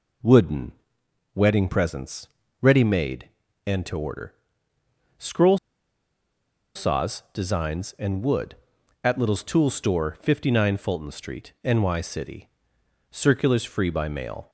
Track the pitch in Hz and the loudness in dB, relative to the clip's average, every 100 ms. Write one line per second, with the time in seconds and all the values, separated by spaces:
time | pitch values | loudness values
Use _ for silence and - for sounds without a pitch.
0 | _ _ 113 123 82 73 62 - _ _ | _ _ 6 8 6 -4 -6 -14 _ _
1 | _ _ _ 92 104 104 95 101 87 69 | _ _ _ 2 4 4 0 0 0 -4
2 | 65 - - _ _ _ 131 135 113 95 | -10 -14 -18 _ _ _ 4 6 4 2
3 | 71 64 - _ _ _ - 95 85 85 | -2 -6 -14 _ _ _ -4 -4 -4 -6
4 | 76 - - _ _ _ _ _ _ _ | -6 -8 -14 _ _ _ _ _ _ _
5 | _ _ - - 175 196 _ _ _ _ | _ _ -12 2 4 4 _ _ _ _
6 | _ _ _ _ _ _ _ - - 69 | _ _ _ _ _ _ _ -6 -2 -2
7 | 85 - _ - 92 92 78 80 104 - | -2 -8 _ -8 -4 -2 -2 -6 -8 -8
8 | 101 95 127 104 57 - _ _ _ _ | -6 -4 -2 -2 -4 -14 _ _ _ _
9 | 123 127 113 101 - 165 143 - 110 87 | -4 0 0 -2 0 0 0 0 -2 0
10 | 78 - - 147 - 117 104 98 - 87 | -2 -4 -2 0 2 2 2 0 -4 -6
11 | 73 - - 64 - _ 131 113 95 85 | -8 -12 -12 -12 -14 _ 0 0 2 -2
12 | 82 - 67 - - _ _ _ _ _ | -4 -8 -8 -12 -20 _ _ _ _ _
13 | _ - 147 123 139 120 - - 92 80 | _ 0 2 4 2 0 -2 -4 -2 -2
14 | 76 73 60 - - | -4 -6 -8 -12 -14